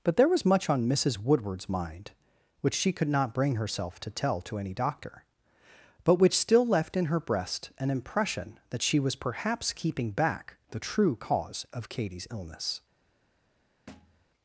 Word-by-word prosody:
But 170 -2 +1
there 260 +5 +8
was 350 - +2
much 190 -2 +4
on 130 -6 +2
Missus 135 -3 +2
Woodward's 100 -7 0
mind 90 0 -6 0.5
which 140 - +1
she 190 - +3
could 160 -3 -2
not 135 -5 +1
bring 135 +1 +1
herself 95 -4 -4
to 110 - -9
tell 135 -2 -1
to 105 +4 -7
any 100 -1 -6
doctor, 95 - -5 0.8
but 175 +2 +6
which 185 -1 +7
still 235 +2 +6
left 195 -10 +1
in 185 -1 +2
her 165 +2 0
breast 100 - -3
an 135 0 -1
impression 130 - -3
that 125 - -4
she 150 - +4
was 135 -2 0
perhaps 140 - -2
keeping 135 -9 -3
back 100 - -1
the 110 - -8
true 180 - +1
cause - - -3
of 115 -4 -9
Katie's 100 -3 -6
illness. 90 -8 -5
135 Hz, 165 wpm, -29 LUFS, 105-170 Hz, 0.8 s, there